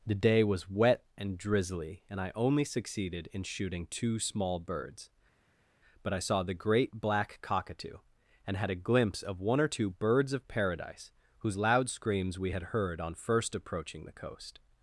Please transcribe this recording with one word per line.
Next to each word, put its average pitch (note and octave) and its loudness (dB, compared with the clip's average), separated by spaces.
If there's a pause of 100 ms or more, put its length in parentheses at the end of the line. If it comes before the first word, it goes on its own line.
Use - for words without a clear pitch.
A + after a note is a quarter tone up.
The G#2 2
day A2+ 6
was G2 2
wet A2+ 4 (140)
and G2 -4
drizzly, F#2 0
and G2 -6
I F#2 -4
only C#3 4
succeeded F#2 -4
in F#2+ -4
shooting F2+ -4
two A2+ -2
small F#2 -2
birds, E2+ -8 (920)
but G2+ -2
I F#2 -2
saw F#2+ 0
the F#2 -4
great A2 2
black G#2 -2
cockatoo, - -4 (480)
and G2 -2
had G2 -2
a F#2+ -2
glimpse A2+ 2
of F#2+ -8
one A#2 2
or D3+ 2
two A2 -2
Birds B2 2
of C3 -6
Paradise, F2 -4 (260)
whose G#2 -2
loud A#2+ 4
screams F#2+ -2
we F#2+ -2
had F2+ -4
heard F2 -2
on E2 -6
first - 0
approaching E2 -8
the - -16
coast. - -14 (240)